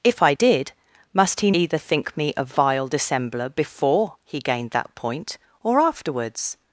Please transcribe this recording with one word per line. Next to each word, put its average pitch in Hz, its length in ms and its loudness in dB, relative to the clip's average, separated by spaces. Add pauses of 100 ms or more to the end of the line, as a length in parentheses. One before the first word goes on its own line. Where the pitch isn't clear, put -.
If 233 200 2
I 147 100 6
did, 175 420 2 (400)
must 190 280 2
he 202 120 4
either 170 240 2
think - 400 -4
me 151 180 -2
a - 80 -4
vile 135 440 0
dissembler 127 640 -4
before 160 640 0 (100)
he - 140 -8
gained 120 320 -4
that - 240 -4
point, 131 420 -8 (260)
or 240 160 2
afterwards? 131 800 -4 (160)